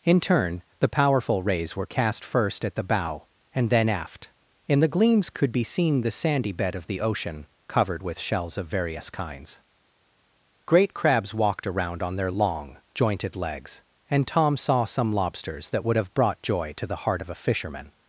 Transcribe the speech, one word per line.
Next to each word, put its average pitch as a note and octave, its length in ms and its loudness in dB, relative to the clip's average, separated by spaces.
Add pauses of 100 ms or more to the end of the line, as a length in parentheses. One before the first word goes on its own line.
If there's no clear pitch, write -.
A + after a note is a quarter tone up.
In F3 160 6
turn F2+ 440 2 (160)
the C#3 80 4
powerful C3 560 2
rays F2 320 0
were F#2+ 100 -4
cast A2+ 400 -2
first A2 400 0
at G2+ 80 -4
the G#2+ 100 -4
bow F2 440 -2 (260)
and B2 160 0
then A2+ 180 4
aft. - 420 -4 (380)
In C#3+ 120 4
the D#3 80 6
gleams G#3 420 2
could C3 220 0
be A#2+ 120 0
seen D#3 380 0
the A2+ 80 0
sandy C3 420 0
bed F2+ 220 -2
of F2+ 140 -10
the F2+ 140 -4
ocean, E2 440 -4 (220)
covered F#2 360 0
with F2 160 -4
shells F2 400 -2
of F2 100 -6
various E2 420 -4
kinds. D2 500 -10 (1040)
Great F#3 280 4
crabs A#2+ 400 2
walked G#2+ 340 0
around F2 340 -4
on F#2 140 -4
their F#2+ 160 0
long, E2+ 460 -2 (180)
jointed G#2 400 0
legs, D#2 460 -6 (280)
and C#3 160 2
Tom D3+ 300 2
saw B2+ 300 2
some A2 260 0
lobsters F2+ 600 -2
that G2 120 -2
would A2+ 140 2
have F#2+ 160 -2
brought A2 280 2
joy E2 360 -2
to G2 100 -6
the F2 160 -6
heart F#2 180 -2
of E2 80 -8
a E2+ 60 -6
fisherman. D2 560 -4 (160)